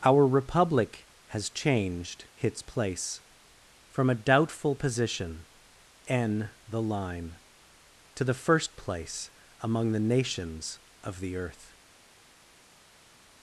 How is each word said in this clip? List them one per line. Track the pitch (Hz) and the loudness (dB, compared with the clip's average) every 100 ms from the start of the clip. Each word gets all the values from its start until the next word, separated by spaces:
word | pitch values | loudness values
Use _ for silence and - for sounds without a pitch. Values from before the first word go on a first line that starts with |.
Our | 131 143 | 8 8
Republic | 135 135 131 165 180 143 101 - - - - | 8 6 2 2 4 4 0 -4 -20 -20 -8
has | 110 98 | -6 -6
changed | - 156 123 95 87 87 - - - | -2 2 2 0 -4 -8 -14 -20 -4
its | 113 - | -4 -4
place | - - 101 87 - - - - - - - - - | -8 -4 -4 -4 -8 -10 -16 -20 -20 -20 -20 -20 -8
from | - 131 | 0 2
a | |
doubtful | 117 107 135 160 - 151 | 2 4 4 4 0 -2
position | 139 143 117 117 - 87 80 - - - - - - - | 0 -2 0 -2 -2 -8 -10 -16 -20 -20 -20 -20 -20 -2
n | 127 113 107 107 - - | 0 0 -2 -4 -10 -8
the | 113 | -4
line | 110 101 92 87 82 82 - - - - - - - | -2 -2 -4 -6 -10 -14 -20 -20 -20 -20 -20 -20 -20
to | - | -4
the | 127 | -2
first | 127 - 160 - | -2 2 2 2
place | - - 87 - - - - - - | -10 -8 -6 -8 -12 -12 -18 -20 -8
among | 110 113 113 | -4 -2 0
the | 110 | 0
nations | 110 123 127 - 85 80 - - - - | 2 2 0 -6 -8 -10 -12 -14 -20 -14
of | - 92 | -12 -8
the | 92 92 | -8 -6
earth. | 90 - - - - - - - - - - - - - - - - - - - | -8 -12 -20 -20 -20 -20 -20 -20 -20 -20 -20 -20 -20 -20 -20 -20 -20 -20 -20 -20